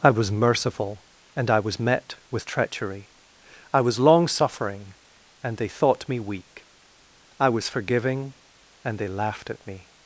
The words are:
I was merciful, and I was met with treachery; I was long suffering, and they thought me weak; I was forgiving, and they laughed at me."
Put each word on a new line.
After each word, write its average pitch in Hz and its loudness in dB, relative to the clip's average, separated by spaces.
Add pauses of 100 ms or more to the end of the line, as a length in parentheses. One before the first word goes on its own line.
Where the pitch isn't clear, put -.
I 147 8
was 110 2
merciful, 107 0 (320)
and 123 0
I 110 6
was 104 -4
met 120 -2 (160)
with 117 -4
treachery; 101 -6 (640)
I 139 4
was 120 2
long 160 6
suffering, 101 -4 (480)
and 117 -4
they 110 -4
thought - 2
me 123 -4
weak; 101 -10 (720)
I 135 4
was 113 0
forgiving, 131 -2 (500)
and 110 -4
they 101 -4
laughed 104 -6
at - -12
me." 95 -16 (140)